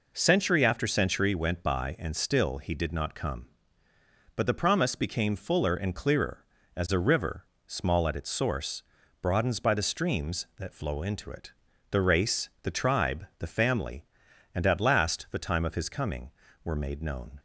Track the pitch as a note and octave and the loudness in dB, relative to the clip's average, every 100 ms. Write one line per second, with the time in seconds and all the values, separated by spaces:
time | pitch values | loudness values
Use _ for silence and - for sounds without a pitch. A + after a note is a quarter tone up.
0 | _ - - G3 - E3+ A#2 A#2 A2 - | _ -2 4 4 4 4 4 2 0 2
1 | F#2+ - G2 F#2 D#2+ F2 D2+ C2 C2 - | 2 2 0 2 -2 0 -2 -2 -4 -4
2 | E2 D#2 - C#3 E2 C#2 - D2 E2 D#2+ | -6 -4 0 2 2 -2 -6 -4 -2 -2
3 | D2+ - D2+ A#1+ B1 _ _ _ _ _ | -4 -4 -6 -6 -12 _ _ _ _ _
4 | _ _ _ - G2+ - F3 G3+ B2+ - | _ _ _ -2 -2 2 2 4 2 0
5 | G2+ - G#2+ G2+ - F3 G2+ F2 F#2+ F2+ | -4 0 0 -2 0 2 2 0 -2 -2
6 | C#3+ D3 E2+ - _ _ _ - F2 F#2+ | 0 0 0 -6 _ _ _ -6 0 2
7 | F#2+ D#3 D#2+ F2 _ _ _ - F2+ F2 | 4 2 0 -6 _ _ _ -4 2 4
8 | D#2+ D2 - - B2+ C#2+ - - _ _ | 2 -2 -6 -2 -2 -2 -6 -10 _ _
9 | _ _ F2+ G2 B2 A2 A#2 G#2 G2+ - | _ _ 0 2 0 0 0 0 -2 -2
10 | F3 G#2 D2 F2 - - G2 - D2+ D2 | -2 0 -2 -6 -10 -12 -12 -6 -4 -4
11 | F#2 G#2 - - - _ _ _ _ G2+ | -4 -6 -8 -14 -16 _ _ _ _ 2
12 | F#2 E2+ G#2+ - - _ - - B2+ C3+ | 4 4 2 -4 -8 _ -6 -2 0 0
13 | C#2 D2+ - _ E2 - A#2+ B2 B1+ B1+ | 0 -4 -10 _ -6 0 2 2 -2 -8
14 | _ _ _ - _ F#2 F2+ E2+ A2+ B2+ | _ _ _ -20 _ 0 2 4 4 4
15 | E2 - - - - E2+ E2 E2 - - | 2 -2 -6 -8 -2 0 0 -2 -6 -4
16 | B2+ B1+ B1+ _ _ _ E2+ D2+ C#2+ C#2+ | -4 -4 -10 _ _ _ -4 -2 -2 -4
17 | D#2 C2 A#1 C#2 | -4 -6 -10 -14